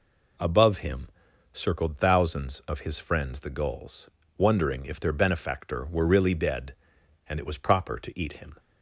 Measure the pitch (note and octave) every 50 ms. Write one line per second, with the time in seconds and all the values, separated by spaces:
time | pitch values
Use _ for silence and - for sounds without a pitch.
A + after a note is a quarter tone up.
0 | _ _ _ _ _ _ _ _ - E2+ E2+ G#2 A2 A2 G2 F2 - C#2 B1+ C2
1 | B1+ - _ _ _ _ _ _ _ _ _ - - - F2 - E2 D#2+ D2+ -
2 | - F#2 F#2 F2+ F2+ E2 - C#2+ C#2 C2 C2+ - _ - D#2 - - D#2+ D2+ -
3 | - - E2+ D#2 C#2 C2 B1 - - D2+ C2+ D2 D2+ C2+ A#1+ - - - - -
4 | - - _ _ _ _ _ - F2+ G#2+ A2 G2 D#2+ C#2 C2 C2 C2+ D2+ D#2 -
5 | - E2 D2 D2 G2 F#2 F2+ E2+ - - B1+ - - - D2 B1 C2+ D#2 E2 E2
6 | E2 E2 F#2 G2 F#2+ F#2 F#2 D#2 E2 D#2 C2+ A#1+ C2 C2+ - _ _ _ _ _
7 | _ _ _ _ _ - D2+ D2+ - D#2+ - - - - G2 F#2+ F2 - A1+ -
8 | - - - - E2+ - - - - C#2 C#2+ - _ _ _ _